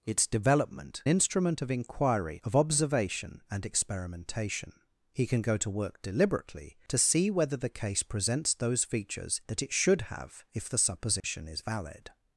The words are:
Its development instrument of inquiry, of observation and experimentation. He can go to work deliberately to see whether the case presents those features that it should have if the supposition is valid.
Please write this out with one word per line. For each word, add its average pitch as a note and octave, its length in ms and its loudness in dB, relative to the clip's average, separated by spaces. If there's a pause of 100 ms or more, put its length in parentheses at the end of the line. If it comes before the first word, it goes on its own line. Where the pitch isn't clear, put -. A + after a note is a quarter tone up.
Its - 200 2
development A2+ 840 2
instrument F3+ 520 2
of B2+ 100 -4
inquiry, A#2 760 0
of G2+ 100 -2
observation C#3+ 960 2
and G2+ 140 -4
experimentation. F#2 1160 -4 (300)
He B2+ 160 0
can A#2+ 160 2
go A2 140 2
to G#2 140 -2
work G2 320 -6
deliberately A2+ 760 -2 (120)
to C3 100 0
see F3 320 4
whether D#3 260 2
the B2 180 -4
case G2 280 -2
presents A#2 520 -2
those A#2+ 300 0
features - 640 -4
that - 160 -4
it C3+ 100 -6
should F#3 300 4
have - 500 -12
if - 160 -6
the B2 100 -2
supposition - 720 -2
is D#2+ 140 -8
valid. G2+ 480 -8 (260)